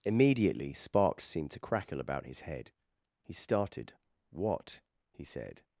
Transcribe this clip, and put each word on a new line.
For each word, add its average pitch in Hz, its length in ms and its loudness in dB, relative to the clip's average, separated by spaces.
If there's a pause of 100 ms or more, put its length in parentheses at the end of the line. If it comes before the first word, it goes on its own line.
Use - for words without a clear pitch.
Immediately 107 680 4
sparks - 500 2
seemed 76 280 -2
to - 80 -12
crackle - 400 -4
about 69 260 -4
his 64 160 -10
head. - 300 -10 (520)
He - 100 -14
started. - 600 -2 (380)
"What?" - 500 -4 (300)
he - 120 -14
said. 50 380 -10 (180)